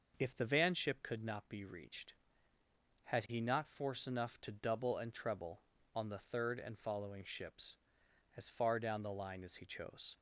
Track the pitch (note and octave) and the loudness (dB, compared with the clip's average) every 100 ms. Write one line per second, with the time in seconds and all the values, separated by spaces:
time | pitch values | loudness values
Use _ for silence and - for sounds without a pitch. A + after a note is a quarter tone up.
0 | _ - C3 - A#2 C#3+ F3 F3 - C3 | _ -2 -2 2 6 8 8 6 2 0
1 | - A2+ A2 G#2 - G#2 G2 F2+ C#2+ - | -2 -2 -2 -4 -4 -6 -6 -8 -8 -10
2 | - - _ _ _ _ _ _ _ _ | -12 -18 _ _ _ _ _ _ _ _
3 | - A#2+ G#2+ A#2+ A#2 C#3 D3+ - C#3 B2 | 0 0 2 0 2 2 0 -2 -2 -2
4 | - B2 A#2+ - - G#2 A2+ A2+ B2 G2+ | -2 0 -2 -4 -10 -2 0 2 2 2
5 | A#2 - A#2 G2+ E2+ E2+ _ _ _ A2+ | -2 -2 -2 0 -4 -8 _ _ _ -4
6 | G#2+ G2 - A#2+ A#2 A#2+ - A2+ A2+ G#2 | -2 -6 -2 0 0 0 -6 -4 -2 0
7 | G2+ G2 F#2 - F2 - - - _ _ | -2 -6 -8 -6 -6 -8 -12 -12 _ _
8 | _ _ _ - - - A#2 A#2 A2+ G#2+ | _ _ _ -12 -10 4 4 4 2 0
9 | G#2 G2+ F#2+ F#2+ F2+ - F#2+ - E2+ - | 0 -2 -4 -6 -6 -8 -8 -8 -8 -8
10 | - - | -14 -12